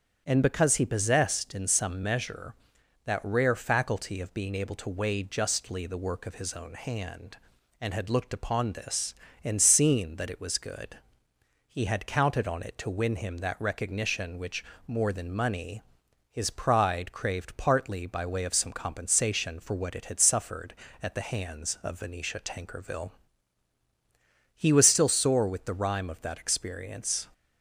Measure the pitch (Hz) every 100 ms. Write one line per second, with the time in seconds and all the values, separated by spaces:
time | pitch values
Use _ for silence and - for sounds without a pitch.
0 | _ _ - 131 131 - 156 - 127 110
1 | 101 139 131 - - 98 92 - 98 90
2 | 98 123 - - 95 - _ _ _ _
3 | - 101 - 113 131 117 - 120 127 104
4 | - 95 90 - 98 98 98 104 - 92
5 | 104 101 92 - 107 - - 92 87 90
6 | 92 87 90 - 92 87 82 - - 113
7 | 90 85 87 - _ _ _ _ 113 95
8 | 98 123 - - - 117 120 87 - -
9 | - - - - 120 107 - - 151 127
10 | 82 87 95 92 95 - - - - -
11 | _ _ _ _ _ _ _ - 107 107
12 | - 147 143 135 95 85 - - 113 95
13 | 117 110 101 87 92 - 107 - 98 95
14 | - - 87 87 90 - - - - 113
15 | 107 92 87 98 120 95 85 107 _ _
16 | _ _ _ - 104 - - 113 98 87
17 | 90 - 110 90 - - - 131 - 95
18 | 90 87 87 92 90 - - - - -
19 | 87 - 113 - - 82 - 98 90 90
20 | - - - 117 - 85 85 - - -
21 | - - - 110 90 76 78 - - 90
22 | 92 87 80 - - - 90 92 - -
23 | 95 - _ _ _ _ _ _ _ _
24 | _ _ _ _ _ _ 160 143 131 -
25 | 147 - 139 131 101 92 - 95 98 101
26 | 92 90 87 82 - - 92 90 95 101
27 | - - - _ _ _